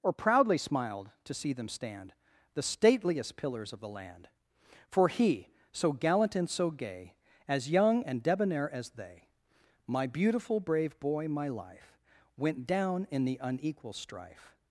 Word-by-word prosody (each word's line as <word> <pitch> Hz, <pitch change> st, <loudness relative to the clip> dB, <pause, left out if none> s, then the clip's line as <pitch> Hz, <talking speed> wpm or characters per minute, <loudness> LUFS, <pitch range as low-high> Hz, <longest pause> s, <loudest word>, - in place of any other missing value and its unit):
Or 185 Hz, -, +2 dB
proudly 220 Hz, -4 st, +5 dB
smiled 110 Hz, -9 st, -4 dB
to 145 Hz, -, -7 dB
see 140 Hz, +1 st, -3 dB
them 120 Hz, -4 st, -9 dB
stand 100 Hz, -7 st, -9 dB, 0.4 s
The -, -, -3 dB
stateliest 175 Hz, -, +4 dB
pillars 120 Hz, -8 st, -6 dB
of -, -, -13 dB
the 110 Hz, -, -10 dB
land! 95 Hz, -3 st, -14 dB, 0.6 s
For 185 Hz, -1 st, +5 dB
he, 230 Hz, +1 st, +1 dB, 0.2 s
so 165 Hz, -4 st, +1 dB
gallant 185 Hz, -, +3 dB
and 175 Hz, -3 st, 0 dB
so 175 Hz, -2 st, 0 dB
gay, 90 Hz, -, -11 dB, 0.3 s
As 140 Hz, -1 st, -1 dB
young 215 Hz, +7 st, +5 dB
and 125 Hz, -, -5 dB
debonair 170 Hz, -5 st, +1 dB
as 125 Hz, -2 st, -8 dB
they, 90 Hz, -8 st, -16 dB, 0.6 s
My 130 Hz, +3 st, -1 dB
beautiful, 220 Hz, -, +1 dB
brave 160 Hz, -5 st, -1 dB
boy, 150 Hz, +2 st, -2 dB
my 145 Hz, -1 st, -3 dB
life, 110 Hz, -, -11 dB, 0.4 s
Went 145 Hz, -2 st, -2 dB
down 185 Hz, +2 st, 0 dB
in 135 Hz, -3 st, 0 dB
the 130 Hz, 0 st, -2 dB
unequal 130 Hz, -1 st, -5 dB
strife -, -, -13 dB
145 Hz, 155 wpm, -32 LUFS, 125-185 Hz, 0.6 s, proudly